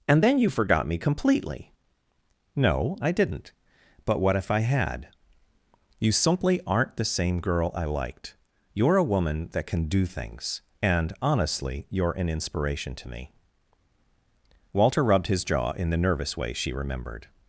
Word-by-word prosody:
"And 145 +2 +6
then 260 +5 +6
you 225 -5 +5
forgot 95 - +2
me 85 +2 -2
completely." 270 - 0 0.8
"No, 190 - +1
I 155 - +1
didn't 195 +1 -1 0.5
but - - 0
what 95 0 +3
if 95 +1 -2
I 105 - +3
had? 110 - -1 0.9
You 110 0 +2
simply 180 - +3
aren't 115 +7 +1
the 115 - -3
same 90 -5 0
girl 85 -1 0
I 85 - -3
liked 70 -3 -6 0.4
you're 140 - +4
a 180 -5 +2
woman 85 -4 -1
that - - -3
can 80 -2 -2
do 95 +4 +2
things; 90 +1 -6 0.2
and, 85 +2 +1
honestly, 65 +2 -1
you're 90 -3 0
an 90 -1 -3
inspiration 75 -2 -4
to - - -13
me." 65 0 -13 1.4
Walter 120 +8 +4
rubbed 95 -5 +4
his 95 -2 +1
jaw - - 0
in 85 -4 -3
the 85 +1 0
nervous 90 -5 0
way - - -4
she - - -3
remembered. 65 -2 -8
95 Hz, 160 wpm, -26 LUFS, 80-120 Hz, 1.4 s, And